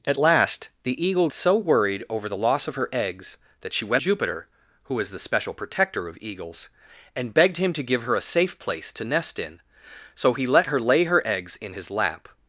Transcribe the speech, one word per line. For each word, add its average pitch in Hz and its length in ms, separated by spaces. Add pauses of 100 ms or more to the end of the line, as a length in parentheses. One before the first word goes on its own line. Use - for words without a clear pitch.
At 139 120
last 143 520 (140)
the 127 220
Eagle 180 260
so 185 240
worried 113 520
over 104 200
the 101 80
loss 117 320
of 135 80
her 135 160
eggs 92 440 (260)
that - 100
she 117 120
went 117 180
Jupiter, 127 520 (360)
who 127 140
is 98 120
the 95 100
special 104 340
protector 104 540
of 82 140
Eagles, 90 480 (460)
and 123 180
begged 165 240
him 180 160
to 143 100
give 120 200
her 120 120
a 95 60
safe - 360
place - 360
to - 100
nest - 340
in: 82 220 (560)
so 131 160
he 131 140
let 156 220
her 147 120
lay 127 240
her 170 240
eggs 92 300
in 98 160
his 92 180
lap. 98 380 (200)